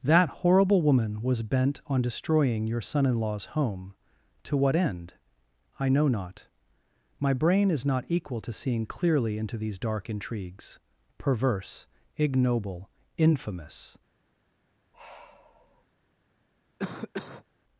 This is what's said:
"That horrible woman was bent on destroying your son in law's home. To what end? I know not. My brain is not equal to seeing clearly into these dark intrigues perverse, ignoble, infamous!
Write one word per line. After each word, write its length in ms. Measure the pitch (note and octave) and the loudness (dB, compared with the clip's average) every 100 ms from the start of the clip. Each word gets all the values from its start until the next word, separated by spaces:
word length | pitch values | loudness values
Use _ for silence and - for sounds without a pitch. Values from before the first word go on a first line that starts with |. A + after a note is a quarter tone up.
"That 260 | B2 E3 E3+ | 6 4 4
horrible 520 | - F3 F#3 G3 G3 | 0 4 4 6 4
woman 400 | D3+ C3 A2 G#2+ | 6 4 2 -2
was 220 | A#2+ A#2+ | -2 -2
bent 380 | A2 C3 C3 C#3+ | 0 2 0 -2
on 160 | - C3 | -2 0
destroying 640 | B2 - - D#3 C#3 A2 | 0 -4 0 2 2 0
your 160 | A2 A#2 | -2 -4
son 240 | - D3 | -2 0
in 140 | C3+ A#2 | 2 2
law's 280 | A2 G#2+ - | -2 -4 -4
home. 460 | D#3 C3 F#2 F#2 - _ _ _ _ | -2 -2 -4 -12 -18 _ _ _ _
To 140 | - C#3+ | -4 0
what 180 | C#3 | 2
end? 380 | E3 E3+ F2 E2+ _ _ _ _ _ _ _ | 2 0 -4 -12 _ _ _ _ _ _ _
I 120 | C3+ | 2
know 180 | C#3 D3+ | 4 4
not. 400 | A2 F2+ - - _ _ _ _ _ _ _ | 0 -4 -12 -20 _ _ _ _ _ _ _
My 140 | C#3 | -2
brain 360 | C3 D#3+ G3 G3+ | 2 2 2 2
is 160 | D3+ | 2
not 200 | C#3 C3 - | 0 -2 -2
equal 340 | E3+ - A#2 | -4 -2 -8
to 100 | - | -6
seeing 340 | A2+ C3+ A#2 A2 | -6 -2 -2 -4
clearly 500 | - E3+ D3+ A2+ G#2+ | -2 0 2 0 -2
into 200 | A2 A2+ | -4 -4
these 200 | A2 | -6
dark 340 | G2 A#2 G#2+ - | -4 -4 -4 -4
intrigues 680 | G#2+ - A2 F#2 F#2+ - - _ _ _ _ | -8 -6 -8 -8 -12 -16 -18 _ _ _ _
perverse, 680 | - A#2+ C3 G2 - - - _ _ - | -2 0 0 -2 -6 -14 -18 _ _ -4
ignoble, 720 | D3+ C3 B2+ A#2+ G2+ F2 F#2 _ _ - | 0 2 2 0 -2 -8 -12 _ _ 2
infamous! 760 | D#3+ D#3 - F2+ D2+ - - - _ _ _ _ _ _ _ _ _ _ - - - - _ _ _ _ _ _ _ _ _ _ _ _ _ _ G3 - - - - - _ _ _ | 4 4 -2 -8 -10 -12 -14 -16 _ _ _ _ _ _ _ _ _ _ -20 -20 -20 -20 _ _ _ _ _ _ _ _ _ _ _ _ _ _ -10 -8 -10 -10 -12 -20 _ _ _